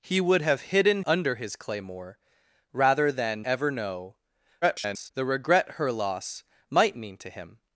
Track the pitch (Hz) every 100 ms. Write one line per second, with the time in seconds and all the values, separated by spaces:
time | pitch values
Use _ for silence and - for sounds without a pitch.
0 | - 185 175 185 151 135 - 190 196 202
1 | 180 175 151 113 110 - - 104 95 92
2 | 90 - _ _ _ _ _ 127 135 135
3 | 147 127 113 107 107 127 147 127 104 92
4 | 92 _ _ _ _ _ 170 - 104 101
5 | - - 131 135 131 180 - - 143 113
6 | 101 92 - - _ _ _ 156 226 -
7 | 107 95 92 98 85 107 _